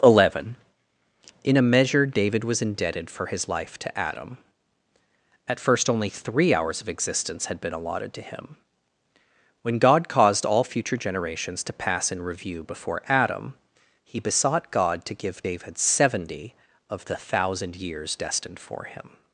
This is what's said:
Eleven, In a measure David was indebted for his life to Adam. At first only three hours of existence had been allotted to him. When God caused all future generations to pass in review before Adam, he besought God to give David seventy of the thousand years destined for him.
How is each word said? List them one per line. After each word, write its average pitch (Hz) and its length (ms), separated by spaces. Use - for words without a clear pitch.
Eleven, 107 520
In 135 140
a 135 40
measure 131 460
David 107 360
was 117 160
indebted 90 480
for - 200
his 95 200
life 82 300
to - 220
Adam. 87 400
At 123 120
first 127 320
only 110 180
three 135 460
hours 82 260
of - 80
existence - 560
had 87 160
been 87 120
allotted 85 420
to - 80
him. - 320
When 117 160
God 135 300
caused 104 360
all 107 200
future - 340
generations 90 680
to 92 80
pass - 380
in 90 120
review 87 400
before - 440
Adam, 135 460
he - 160
besought 139 520
God 87 340
to - 80
give 98 300
David 90 360
seventy 82 760
of 95 140
the - 140
thousand 95 580
years 80 400
destined - 420
for - 280
him. - 340